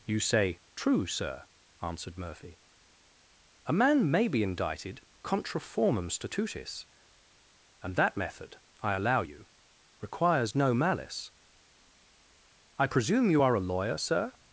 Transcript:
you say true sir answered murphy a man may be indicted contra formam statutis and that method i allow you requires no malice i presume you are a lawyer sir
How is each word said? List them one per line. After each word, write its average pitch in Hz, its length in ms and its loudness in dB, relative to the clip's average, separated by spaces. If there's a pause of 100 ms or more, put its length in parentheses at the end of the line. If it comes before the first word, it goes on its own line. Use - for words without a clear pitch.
you 107 140 0
say 98 400 2 (180)
true 214 300 2
sir 69 360 -6 (400)
answered 87 340 -8
murphy 82 420 -12 (1080)
a 131 60 0
man 247 360 4
may 196 200 2
be 123 140 2
indicted 90 580 -4 (220)
contra - 360 -4
formam 120 500 0
statutis - 760 -6 (1000)
and 90 140 -4
that - 200 2
method 82 420 -6 (220)
i 104 120 0
allow 107 300 2
you 73 260 -8 (540)
requires 135 540 0
no 135 200 4
malice 120 560 -2 (1500)
i 139 100 2
presume 175 440 2
you 147 120 6
are 131 140 6
a 95 120 2
lawyer 92 300 0
sir 196 360 -2 (220)